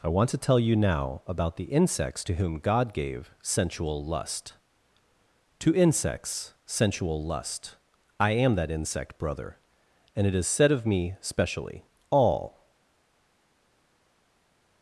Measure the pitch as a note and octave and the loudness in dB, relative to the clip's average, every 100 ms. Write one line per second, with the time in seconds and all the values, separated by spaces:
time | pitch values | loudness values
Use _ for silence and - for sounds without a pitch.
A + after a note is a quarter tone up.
0 | E2 F2 A#2+ C#3 - B2+ A#2 G#2+ G#2 D#2 | 2 2 2 0 2 2 4 4 4 2
1 | C2+ C2 - F2 E2 - F#2 C#3+ F3+ - | -2 -6 -8 -4 -4 -4 -2 2 2 2
2 | C2+ - - E2 F#2 D#2 G#2 A2+ B2 - | -4 -6 -4 -2 -2 -2 0 0 0 -4
3 | C#2 B1 - _ - - F2 - D#2+ D2 | -6 -6 -12 _ -4 -2 -2 -2 -4 -4
4 | D2 D#2 - - - - _ _ _ _ | -4 -6 -6 -10 -12 -20 _ _ _ _
5 | _ _ _ _ _ _ D#3+ F3 F3 - | _ _ _ _ _ _ 2 6 4 4
6 | E2 A#1+ - - - _ - - G#2 - | -2 -4 -8 -10 -12 _ -10 0 0 0
7 | F2+ D#2 D#2 D2 - - - - _ _ | -4 -2 -4 -6 -6 -12 -14 -20 _ _
8 | _ _ G#2 A2 C3 F#2+ D#2 D#2 D#2 D2+ | _ _ 0 4 4 2 0 -2 -4 -6
9 | C2 - D#2 C#2+ - - _ _ _ _ | -10 -8 -6 -6 -10 -16 _ _ _ _
10 | _ - G2+ F#2 F2 - D3 C#3+ A2 F#2+ | _ 0 2 2 0 4 4 4 2 0
11 | F2 F#2 - - F2 - B1 F2+ _ _ | 0 -6 -6 -2 -2 -4 -10 -14 _ _
12 | _ C#3+ A2 A#1+ - _ _ _ _ _ | _ 4 4 2 -6 _ _ _ _ _
13 | _ _ _ _ _ _ _ _ _ _ | _ _ _ _ _ _ _ _ _ _
14 | _ _ _ _ _ _ _ _ | _ _ _ _ _ _ _ _